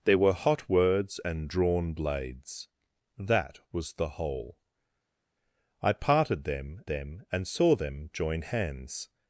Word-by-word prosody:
There 95 - +7
were 95 0 +6
hot 150 +12 +1
words 95 +2 +3
and 80 -3 -4
drawn 90 0 +1
blades. 70 -4 -5 0.5
That 105 -1 +1
was 85 -2 -4
the - - -2
whole. - - -6 1.2
I - - +4
parted 145 - +3
them 70 +2 -6
them 75 +8 -6
and 90 0 -2
saw 170 - +6
them 75 +3 -7
join 80 +1 -2
hands." 80 - -4
85 Hz, 130 wpm, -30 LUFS, 75-95 Hz, 1.2 s, There